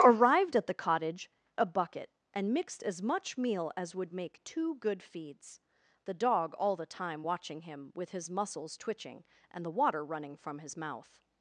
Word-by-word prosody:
Arrived 255 - +10
at 230 - +6
the 185 - -1
cottage 165 +1 0 0.3
a 230 - +7
bucket 180 -2 -2 0.2
and 200 +3 0
mixed 350 +6 -1
as 195 -2 -3
much 355 - 0
meal 205 - 0
as 180 0 -5
would 185 -2 -4
make 180 -3 -7
two 325 -1 -2
good 210 -6 -1
feeds, 155 -5 -13 0.5
the 195 - -4
dog 200 -6 +3
all 200 0 +2
the 165 -1 -7
time 160 -2 -6
watching 170 -2 -3
him 145 -5 -12
with 180 0 -6
his 175 -3 -6
muscles 190 -4 -3
twitching 220 -4 -7 0.3
and 175 -1 -8
the 165 - -3
water 155 -1 +3
running 150 -2 -7
from 150 -2 -8
his 150 -1 -10
mouth. 155 -3 -8
180 Hz, 185 wpm, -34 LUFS, 160-215 Hz, 0.5 s, Arrived